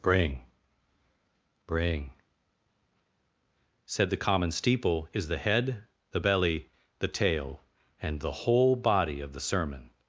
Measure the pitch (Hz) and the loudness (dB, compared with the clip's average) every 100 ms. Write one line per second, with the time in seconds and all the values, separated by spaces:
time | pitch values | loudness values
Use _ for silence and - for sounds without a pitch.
0 | 92 92 80 65 - _ _ _ _ _ | 4 4 2 -2 -12 _ _ _ _ _
1 | _ _ _ _ _ _ - 82 85 78 | _ _ _ _ _ _ -4 0 0 0
2 | 67 - _ _ _ _ _ _ _ _ | -6 -14 _ _ _ _ _ _ _ _
3 | _ _ _ _ _ _ _ _ - - | _ _ _ _ _ _ _ _ -10 0
4 | 95 92 - 95 87 - 123 123 95 82 | 0 0 0 2 2 0 2 2 2 0
5 | 80 110 80 78 107 110 127 113 - _ | -2 -6 -4 -2 0 0 0 -6 -14 _
6 | _ - 98 95 90 80 - _ _ _ | _ -2 2 2 2 0 -6 _ _ _
7 | 95 - 101 78 69 69 _ _ _ _ | -6 0 0 0 -4 -12 _ _ _ _
8 | 82 76 - - - 120 131 127 113 101 | -6 -4 -4 -4 0 2 4 2 2 2
9 | 82 71 71 69 - 95 78 67 62 _ | 0 -4 -8 -10 -4 -2 -2 -6 -16 _